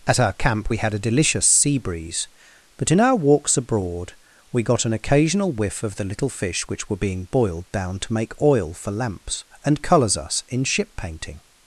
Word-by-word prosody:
At - - +3
our - - +3
camp 105 +1 -2
we 115 - -1
had 110 0 -2
a - - -2
delicious 120 +9 +3
sea 145 -1 +7
breeze, 85 -6 -6 0.5
but - - 0
in 175 - +6
our 255 +2 +5
walks 145 - +4
abroad 90 -7 -4 0.4
we 120 - +1
got 120 +1 +1
an 115 - -1
occasional 160 - +2
whiff 105 -4 -4
of 105 -4 -6
the 105 - -5
little 105 +8 -4
fish 100 -6 -4
which - - -7
were - - -3
being 95 -3 -5
boiled 95 -6 -2
down 95 -2 -5
to - - -6
make 110 0 -4
oil 125 - +3
for 90 +4 -9
lamps 105 -4 -6 0.2
and 145 0 +1
colours 135 - +4
us - - -3
in 125 +2 -3
ship 170 +10 -1
painting. 80 -3 -12
110 Hz, 200 wpm, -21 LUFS, 95-140 Hz, 0.5 s, sea